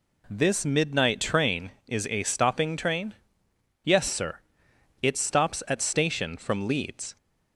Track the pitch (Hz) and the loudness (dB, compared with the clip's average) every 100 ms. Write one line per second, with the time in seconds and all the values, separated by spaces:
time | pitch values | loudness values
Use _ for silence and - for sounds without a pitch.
0 | _ _ - 101 165 202 147 143 156 139 | _ _ -14 0 2 2 0 0 2 4
1 | 123 107 - 160 139 85 92 - - 113 | 2 2 2 2 2 -2 -6 -16 -6 -4
2 | 101 107 98 - 123 - 156 160 175 165 | -2 -2 -2 2 2 2 -4 -2 -4 -4
3 | 214 - _ _ _ _ _ _ 147 185 | -6 -12 _ _ _ _ _ _ 2 2
4 | - - 85 - _ _ _ _ _ _ | 2 -4 -6 -8 _ _ _ _ _ _
5 | 131 135 - 151 160 - - 131 - - | -2 0 0 2 2 -2 -4 -2 0 0
6 | 160 - 85 82 - 101 101 143 - - | 0 -2 -6 -6 -2 -2 0 -2 -4 -10
7 | - - _ _ _ | -14 -16 _ _ _